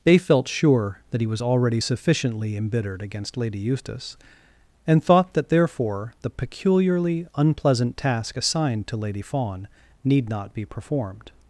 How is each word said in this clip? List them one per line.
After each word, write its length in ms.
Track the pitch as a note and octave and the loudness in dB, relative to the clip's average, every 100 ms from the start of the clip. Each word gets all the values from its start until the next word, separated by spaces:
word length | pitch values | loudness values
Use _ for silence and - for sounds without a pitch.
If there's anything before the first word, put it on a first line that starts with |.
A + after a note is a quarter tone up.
They 140 | E3 F3 | 6 4
felt 300 | - C#3+ A#2+ | 6 2 2
sure 520 | - D#3 B2+ G2+ G2 _ | 2 4 4 0 -8 _
that 100 | A#2+ | -4
he 60 | A2+ | -2
was 160 | G#2+ | -2
already 380 | A#2+ B2+ A#2+ A2+ | 0 2 2 0
sufficiently 760 | - B2 - D#3 B2+ A2 A2 G#2 | -2 -2 0 0 0 -4 -6 -4
embittered 460 | G#2+ A#2 G2+ F#2 | -2 -2 -4 -8
against 360 | G2+ G#2 G2+ B2+ | -10 -10 -10 -6
Lady 200 | A2+ G2+ | -6 -4
Eustace, 580 | G#2+ C3 - A2+ - - - _ _ _ _ _ - | -4 -4 -6 -12 -14 -18 -20 _ _ _ _ _ 2
and 180 | D#3+ | 2
thought 300 | - F3+ F3+ | 6 4 4
that 160 | - C#3 | -2 2
therefore 640 | E3 E3+ - A2+ G2 A2+ _ | 2 2 0 -4 -4 -8 _
the 80 | A#2 | -10
peculiarly 960 | - B2+ - G3 F#3 F#3 F3+ E3+ E3+ F3 - | -6 -8 -2 2 4 4 2 0 -4 -6 0
unpleasant 640 | D3+ D3 D3 A#2+ B2 - | 2 2 2 2 0 -2
task 400 | C#3+ A#2 A2 B2 | -2 -2 -4 -6
assigned 500 | - E3 D3+ A2 G2+ | -4 -2 -2 -2 -4
to 80 | A2 | -6
Lady 260 | G#2+ G2+ | -6 -6
Fawn 460 | - C#3+ A2+ F#2 G2+ _ _ _ | -6 -4 -4 -8 -14 _ _ _
need 240 | C3 C#3 A2+ | 0 0 0
not 260 | G#2+ G2+ | -6 -6
be 120 | A2+ G#2 | -10 -10
performed. 680 | - - D3 G2+ G2+ - _ | -12 -6 -6 -6 -12 -20 _